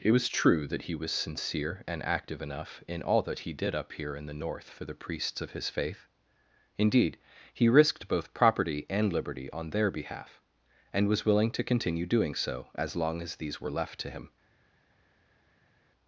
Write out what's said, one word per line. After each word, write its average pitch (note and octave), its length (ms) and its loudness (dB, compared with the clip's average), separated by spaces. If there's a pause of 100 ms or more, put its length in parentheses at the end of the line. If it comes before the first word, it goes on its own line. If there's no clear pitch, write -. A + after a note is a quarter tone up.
It A2 120 6
was B2 180 4
true E2 400 4
that C#2+ 140 -2
he E2+ 120 -4
was D#2 160 -4
sincere D#2 720 -4
and E2+ 200 -6
active D#2+ 360 -4
enough D2+ 460 -8
in E2+ 160 -6
all A2 200 4
that - 180 -6
he E2 120 -6
did G2+ 220 -2
up D2 180 -4
here D2 220 -6
in D2 120 -8
the D2 60 -8
north D#2 360 -6
for - 160 -12
the - 100 -8
priests - 460 -6
of D#2+ 100 -6
his - 180 -6
faith; D2+ 380 -4 (720)
indeed, G#2 400 4 (360)
he A#2 160 4
risked D3 380 6
both F2 260 -2
property E2 560 4
and G2+ 240 2
liberty C#2+ 380 -4
on E2 200 -6
their G#2 200 2
behalf, - 500 -10 (520)
and G2+ 160 2
was G#2 160 0
willing G#2+ 260 4
to - 140 -4
continue F2 420 0
doing F2 280 2
so B1+ 420 -4
as D#2 180 -4
long E2 260 -2
as E2+ 140 -8
these D2+ 260 -6
were D2 120 -4
left D#2+ 260 -4
to - 120 -8
him. C2 200 -12 (1800)